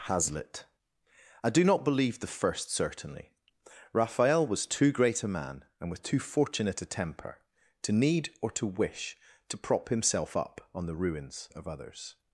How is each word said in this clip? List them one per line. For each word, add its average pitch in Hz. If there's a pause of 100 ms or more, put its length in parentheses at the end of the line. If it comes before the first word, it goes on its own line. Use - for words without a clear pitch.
Hazlitt. - (800)
I 120
do 156
not 180
believe 135
the -
first, -
certainly. 76 (600)
Raphael 131
was 104
too 143
great 120
a 107
man, 69 (140)
and 85
with 87
too 139
fortunate 113
a 87
temper, - (420)
to -
need 143 (120)
or 113
to -
wish 95 (320)
to -
prop -
himself 104
up -
on 90
the 82
ruins 78
of 80
others. - (180)